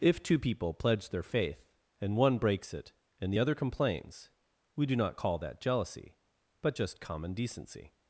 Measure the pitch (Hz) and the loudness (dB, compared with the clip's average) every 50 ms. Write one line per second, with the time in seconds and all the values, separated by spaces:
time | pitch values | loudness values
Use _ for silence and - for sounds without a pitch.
0 | - 165 170 - - - 175 143 - 131 107 - 90 85 82 _ - 120 113 104 | 6 4 4 2 2 2 2 2 4 0 -2 0 -2 -4 -4 _ 2 2 2 2
1 | - - - 90 82 - - 120 95 76 71 - - _ _ _ _ _ _ _ | 0 -4 -4 -4 -4 0 0 0 0 0 -2 -10 -16 _ _ _ _ _ _ _
2 | 104 98 104 110 131 135 127 110 117 107 101 92 - - - 78 - - _ _ | -4 0 2 4 4 4 4 4 4 2 2 2 -2 -8 -10 -10 -10 -12 _ _
3 | _ _ _ _ 95 92 98 107 123 143 151 - 143 127 - - 147 123 87 73 | _ _ _ _ -2 0 2 2 2 2 2 0 -2 -2 0 0 0 0 0 -2
4 | - - - - - _ _ _ _ _ _ _ _ _ _ 143 147 139 160 120 | -6 -12 -18 -20 -20 _ _ _ _ _ _ _ _ _ _ -2 0 2 4 2
5 | 107 90 - - - 98 87 80 82 71 - - - 127 127 120 90 - - - | 2 0 0 -2 -2 0 0 0 -4 -8 -8 -4 -2 0 0 0 0 -2 -6 -14
6 | - - _ _ _ _ _ _ _ _ _ _ - 151 - - 110 90 - - | -16 -18 _ _ _ _ _ _ _ _ _ _ -4 -2 0 0 -2 -2 -4 -10
7 | - - 85 78 80 90 92 104 120 117 - - 60 - - - 50 - _ _ | -8 -6 -6 -4 -4 -6 -4 -4 -4 -4 -6 -10 -14 -14 -16 -18 -18 -18 _ _
8 | _ | _